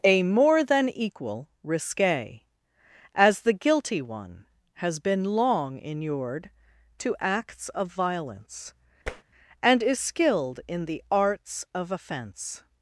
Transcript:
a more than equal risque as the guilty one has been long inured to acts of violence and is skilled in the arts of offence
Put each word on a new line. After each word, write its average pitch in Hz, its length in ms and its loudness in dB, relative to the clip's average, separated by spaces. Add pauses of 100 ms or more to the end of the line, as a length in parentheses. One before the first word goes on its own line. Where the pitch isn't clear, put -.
a 190 200 6
more 285 400 4
than 269 260 2
equal 127 600 -6 (140)
risque 156 800 -2 (680)
as 202 280 6
the 233 120 4
guilty 262 480 2
one 101 460 -12 (280)
has 170 240 -4
been 190 240 0
long 196 540 0
inured 151 720 -6 (480)
to - 220 -4
acts - 500 -4
of 180 220 -6
violence 175 840 -6 (880)
and 240 220 4
is 254 160 0
skilled 170 720 0
in 170 180 -6
the 156 240 -8
arts 202 540 0 (100)
of 180 180 -6
offence - 720 -10 (180)